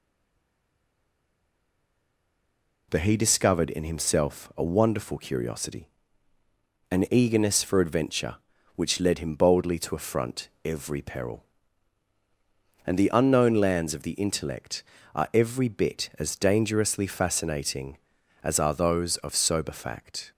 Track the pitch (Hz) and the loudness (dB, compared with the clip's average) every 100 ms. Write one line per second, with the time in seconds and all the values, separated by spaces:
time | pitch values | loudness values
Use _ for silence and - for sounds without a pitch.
0 | _ _ _ _ _ _ _ _ _ _ | _ _ _ _ _ _ _ _ _ _
1 | _ _ _ _ _ _ _ _ _ _ | _ _ _ _ _ _ _ _ _ _
2 | _ _ _ _ _ _ _ _ _ 82 | _ _ _ _ _ _ _ _ _ 0
3 | 95 110 110 - 104 87 80 - 78 80 | 2 2 2 4 4 4 0 -2 -6 -4
4 | - 82 73 - - - 80 92 113 104 | 0 2 0 -4 -18 -4 0 4 4 2
5 | - 73 - 65 58 55 - - - _ | -6 -10 -6 -6 -4 -6 -10 -10 -16 _
6 | _ _ _ _ _ _ _ _ _ 92 | _ _ _ _ _ _ _ _ _ 0
7 | - 120 123 110 104 - - 98 85 80 | 4 4 4 2 2 0 2 2 2 0
8 | 76 - 60 - _ _ _ - 85 - | -2 -6 -8 -10 _ _ _ -6 -2 2
9 | 90 85 80 76 90 90 87 85 - 78 | 2 2 -2 4 6 6 2 -4 -4 -8
10 | - 71 60 - - _ 80 80 67 71 | -6 -6 -6 -8 -16 _ -6 -6 -6 -8
11 | - 69 60 57 _ _ _ _ _ _ | -6 -10 -8 -10 _ _ _ _ _ _
12 | _ _ _ _ _ _ _ _ - 90 | _ _ _ _ _ _ _ _ -4 2
13 | 98 117 135 131 120 110 98 87 80 76 | 4 4 6 6 6 4 4 2 -2 -4
14 | 85 - 101 - 71 64 - - _ - | -6 -4 -4 -2 -6 -8 -10 -14 _ -20
15 | - - 78 110 117 127 123 98 85 - | -10 -4 2 2 2 -2 -4 0 -2 -2
16 | - - 76 - 98 107 104 107 104 - | -10 -6 -8 0 2 2 2 0 0 -2
17 | 98 - 90 - 82 73 69 69 67 67 | -4 -2 -2 0 -2 -4 -4 -6 -10 -14
18 | _ _ _ _ 78 80 76 73 85 85 | _ _ _ _ -4 0 0 2 2 2
19 | 87 - 71 - - 82 76 - 64 55 | -2 -6 -4 -2 0 0 -4 -8 -10 -10
20 | - - - | -14 -16 -14